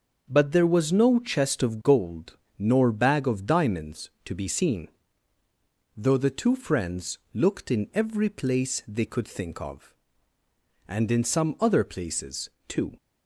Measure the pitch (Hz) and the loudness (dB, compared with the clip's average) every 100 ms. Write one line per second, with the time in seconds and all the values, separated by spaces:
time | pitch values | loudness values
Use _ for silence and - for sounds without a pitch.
0 | _ _ - 135 143 170 170 175 156 190 | _ _ 2 2 4 4 4 2 2 4
1 | 240 240 240 - 135 - 123 110 - 135 | 4 4 0 -2 0 0 -2 0 4 4
2 | 87 85 80 _ _ - 104 131 127 107 | 2 -10 -14 _ _ -4 2 4 4 4
3 | 127 147 135 104 98 170 143 90 78 78 | 2 2 0 -4 0 2 2 -2 -6 -14
4 | - _ - 90 98 - 175 95 78 _ | -18 _ -10 -8 -6 -2 -2 -2 -8 _
5 | _ _ _ _ _ _ _ _ _ 110 | _ _ _ _ _ _ _ _ _ -4
6 | 117 135 135 135 247 262 - 147 87 90 | 0 2 0 0 0 0 0 -2 0 -6
7 | - - _ 104 190 - - 117 104 202 | -8 -12 _ 0 0 -2 -4 -2 -2 -4
8 | 220 214 208 - 131 127 131 - - 104 | -2 -2 -2 -2 -2 -2 -2 -6 -6 -4
9 | 110 - 110 - 87 82 73 69 - _ | -2 -4 -6 -8 -8 -8 -10 -10 -20 _
10 | _ _ _ _ _ _ _ _ - 101 | _ _ _ _ _ _ _ _ -8 -4
11 | 110 120 120 170 160 - 226 175 101 - | 0 0 0 -2 -2 0 2 2 0 -6
12 | 85 - 69 - - _ - - 104 - | -8 -8 -8 -12 -14 _ -8 -6 -6 -8
13 | _ _ | _ _